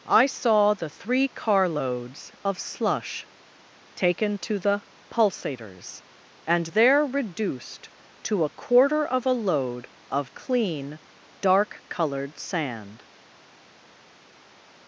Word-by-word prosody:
I 235 - +6
saw 215 -6 +3
the 165 -6 -6
three 250 - 0
carloads 150 - -1
of 195 -1 -1
slush - - -3 0.7
taken 200 +3 +1
to 205 +4 -2
the 200 +1 +1 0.3
"pulsators" 125 - -2 0.5
and 170 0 +2
there 250 - +5
reduced 215 - -4 0.3
to 195 -8 +1
a - - -4
quarter 280 +5 +4
of 255 0 -1
a 255 - +4
load 135 - -2 0.2
of 140 -2 -2
clean 160 - -2 0.4
dark 195 +2 +2
colored 140 -3 -3
sand. 115 - -5
190 Hz, 100 wpm, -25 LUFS, 145-225 Hz, 0.7 s, I